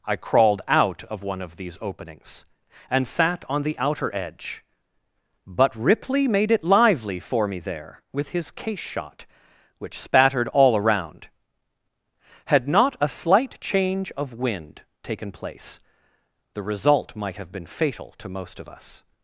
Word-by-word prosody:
I - - 0
crawled 105 -3 +4
out - - +3
of 110 -2 -9
one 95 -1 -6
of 85 -2 -11
these 90 -2 -10
openings, 85 -6 -11 0.4
and 130 0 +1
sat 170 +4 0
on 145 +2 -1
the 150 +1 -3
outer 145 -4 -1
edge; 85 -5 -7 0.8
but 115 +8 +2
Ripley 260 - +2
made 210 -2 +2
it 225 -6 +3
lively 175 - +4
for 110 +3 -1
me 95 -2 -6
there 85 - -10
with 145 +1 -4
his 175 -3 -4
case 220 -4 -7
shot, - - -9 0.5
which - - -9
spattered 130 -2 +4
all 135 -3 +6
around. 105 -5 0 1.2
Had 140 -3 +3
not 250 - +4
a 145 - +2
slight 195 - +2
change 190 -1 -1
of 140 -2 -6
wind 115 -11 -5 0.2
taken - - -7
place, - - -9 0.7
the 105 - -6
result 105 +8 +1
might 100 -4 -6
have 95 -3 -12
been 90 -3 -9
fatal - - -4
to - - -12
most 95 -1 -10
of - - -13
us. - - -14
125 Hz, 155 wpm, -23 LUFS, 100-165 Hz, 1.2 s, all